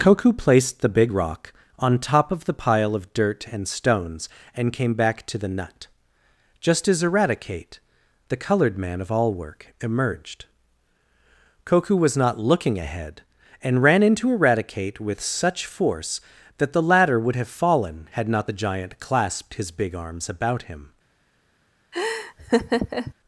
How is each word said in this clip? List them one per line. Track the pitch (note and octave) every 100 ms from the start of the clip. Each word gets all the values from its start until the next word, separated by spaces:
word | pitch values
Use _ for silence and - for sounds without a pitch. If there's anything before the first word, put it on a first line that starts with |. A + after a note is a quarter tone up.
Koku | F#3 G3+ B3
placed | A#3 - C3 B2+ -
the | A#2
big | G#2 A2+
rock | F#2+ E2 D#2+ - _ _ -
on | B2+ B2
top | B2+ D3 D3+
of | F3
the | -
pile | D#3 - A2 G#2+
of | G#2+ F2+
dirt | - G#2 G#2 -
and | G#2+ F#2+
stones | - C3 G#2+ E2+ D#2+ - - -
and | - A#2+
came | - B2
back | A2+ A2+ A2 -
to | A2
the | G2
nut, | F#2+ F2 _ - _ _ _ _ _ _ _
just | - E3 -
as | F3
Eradicate, | F3 G3 F#3 A2 - F2 - - _ _ _ _ _
the | B2+
colored | - G3+ C3 F#2+
man | F2+ F2+
of | F#2
all | A2 A#2
work, | F2+ D#2 - - _
emerged. | A#2+ A#2 B2+ D#2 - - - _ _ _ _ _ _ _ _ _ _ _
Koku | - F3 - G3
was | D#3 C3+
not | B2 A2+
looking | A2 F3 D3 G2
ahead, | D#2 E2+ D2+ - _ _ _ -
and | C3+ B2+
ran | C#3 F3+
into | G#3 G#3+ B3+
Eradicate | A#3+ C#3+ A2+ - - G2 -
with | G#2 G2
such | - - F3 - -
force | - E3 D#2+ - - - - - -
that | C#3+
the | E3+
latter | D#3+ F#3 F3+ A#2
would | A#2
have | B2 A#2
fallen | - E3+ D#3 F#2 D#2+ D#2+
had | - A2
not | A2 G#2
the |
giant | G2 G#2 F#2+ F#2 -
clasped | - B2+ G2 - -
his | - F2+
big | E2+ F#2+
arms | F2 E2 E2+ -
about | E2+ A#2 B2
him. | - D#2 C#2+ _ _ _ _ _ _ _ _ _ _ E4+ A4 A4+ - - - A#3+ - B3 - - - -